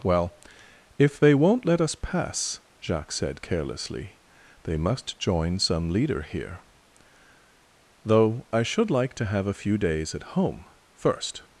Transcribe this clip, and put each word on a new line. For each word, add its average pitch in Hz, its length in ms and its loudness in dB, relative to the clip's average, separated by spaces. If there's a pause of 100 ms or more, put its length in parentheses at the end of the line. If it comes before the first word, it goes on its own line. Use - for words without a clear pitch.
"Well, 87 340 0 (600)
if 143 220 2
they 147 160 8
won't 175 300 4
let 170 160 2
us 160 140 -2
pass," - 640 -6 (220)
Jacques 80 300 -4
said 71 300 -6
carelessly, 71 800 -6 (440)
"they 82 140 -2
must - 420 -2
join 87 400 0
some 85 300 0
leader 101 320 0
here; 73 400 -10 (1400)
though 110 480 4
I 113 120 2
should 208 280 0
like 131 240 0
to 120 100 -4
have 98 220 0
a 101 60 -2
few 104 240 -2
days 80 380 0
at - 220 -6
home, 135 280 -2 (280)
first." - 500 -4 (160)